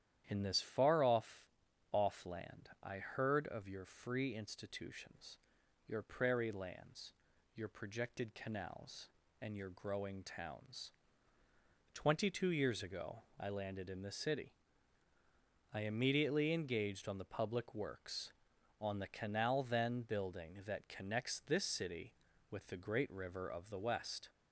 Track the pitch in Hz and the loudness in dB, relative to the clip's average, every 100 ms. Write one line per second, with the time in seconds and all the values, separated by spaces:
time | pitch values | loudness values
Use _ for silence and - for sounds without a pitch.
0 | _ _ - 101 98 92 - - 139 165 | _ _ -2 0 2 2 2 6 8 8
1 | 127 117 - - - _ _ _ _ 104 | 8 6 4 -16 -20 _ _ _ _ 4
2 | 101 - 90 87 - - - - - 98 | 4 2 -6 -6 -6 -12 -18 -14 -8 -6
3 | - - 135 147 147 110 95 95 92 - | -4 0 4 4 2 -6 -6 -8 -10 -10
4 | 123 123 135 110 104 - - - - - | -2 2 2 -2 -6 -8 -8 -8 -8 -10
5 | - - - - _ _ _ _ - 110 | -14 -16 -18 -18 _ _ _ _ -4 -4
6 | - - 127 123 113 101 92 - - - | -4 2 4 4 2 -2 -4 -8 -14 -14
7 | - _ _ _ _ - 110 - 104 107 | -16 _ _ _ _ -8 -8 -6 -6 -2
8 | 120 - 113 - - 107 87 - - - | -4 -2 -4 -2 -4 -2 -4 -8 -12 -14
9 | - _ _ _ 110 101 95 90 104 101 | -14 _ _ _ -6 -4 -6 -6 -2 0
10 | 101 98 90 - 85 64 - - - _ | 0 -4 -8 -8 -8 -8 -12 -12 -12 _
11 | _ _ _ _ _ _ _ _ _ - | _ _ _ _ _ _ _ _ _ 2
12 | 147 156 202 - 185 160 135 98 95 90 | 4 6 2 2 2 4 4 2 -2 -4
13 | - - - - 101 101 98 95 92 92 | -4 -8 -14 -6 -2 0 -2 -4 -4 -4
14 | 98 - 156 143 - _ _ _ _ _ | -4 -2 -2 -2 -4 _ _ _ _ _
15 | _ _ _ _ _ _ _ 110 107 110 | _ _ _ _ _ _ _ -2 0 4
16 | 131 139 143 147 151 165 143 117 104 95 | 4 6 4 4 4 2 2 2 2 -2
17 | - 98 92 - 107 117 - 107 92 60 | -4 -6 -4 0 0 0 -2 -6 -6 -6
18 | - - - - _ _ _ _ 107 101 | -8 -6 -8 -14 _ _ _ _ -2 0
19 | 95 - 110 107 117 135 123 117 117 123 | -4 -4 0 2 4 4 4 2 4 0
20 | 117 104 95 90 82 95 101 98 - - | 0 0 0 -4 -10 -10 -4 -4 -4 -8
21 | 98 113 - - - 170 - - 92 85 | -2 0 0 -6 0 2 2 0 -2 -4
22 | 117 _ _ _ _ 98 - 95 92 113 | -10 _ _ _ _ -10 -6 -8 0 0
23 | 147 95 92 92 92 82 95 98 113 110 | 0 -4 -6 -4 -4 -6 -6 -4 0 0
24 | - - - _ _ | -2 -8 -10 _ _